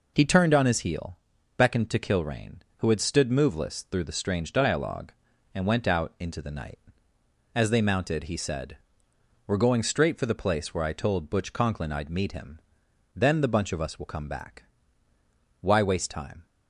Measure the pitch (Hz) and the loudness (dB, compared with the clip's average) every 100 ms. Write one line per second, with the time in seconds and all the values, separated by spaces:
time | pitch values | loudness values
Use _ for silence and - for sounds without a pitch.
0 | _ - 147 180 170 147 131 113 - 73 | _ 2 6 6 6 6 4 2 -2 -4
1 | - - _ _ _ - 123 120 107 113 | -8 -16 _ _ _ 2 4 4 0 -2
2 | - 98 73 62 50 - _ _ 113 107 | 0 0 0 -8 -12 -18 _ _ 2 2
3 | - 143 127 131 147 78 57 - - 92 | 4 2 4 4 2 0 -6 -8 -6 -4
4 | 78 - - 90 80 127 135 80 57 50 | -4 -6 -4 -4 -2 0 2 0 -4 -8
5 | - _ _ _ _ 98 95 120 101 85 | -12 _ _ _ _ -4 0 0 2 0
6 | 80 _ 87 80 71 73 57 - - _ | 0 _ -8 -8 -10 -10 -12 -16 -20 _
7 | _ _ _ _ _ 120 110 117 104 95 | _ _ _ _ _ 0 2 4 2 0
8 | 90 78 76 82 - 69 64 - _ _ | 0 -6 -4 -8 -6 -8 -8 -16 _ _
9 | _ _ _ _ - 101 120 123 110 - | _ _ _ _ -4 2 2 2 0 2
10 | 165 - 120 107 101 78 - 85 80 78 | 0 2 -4 -2 -2 -2 -4 -4 -4 -2
11 | 107 95 76 98 - - 117 104 80 73 | -2 -2 -2 -4 -4 -2 -2 -2 -6 -6
12 | 76 87 98 - - 80 _ _ _ _ | -6 -4 -4 -8 -14 -20 _ _ _ _
13 | _ 92 127 156 139 110 98 82 80 - | _ 0 2 4 2 0 0 -4 -6 -8
14 | - 80 73 71 - - _ _ _ _ | -10 -8 -8 -10 -12 -20 _ _ _ _
15 | _ _ _ _ _ _ 90 107 98 92 | _ _ _ _ _ _ 2 2 4 0
16 | - - 69 - _ _ | -2 -8 -12 -16 _ _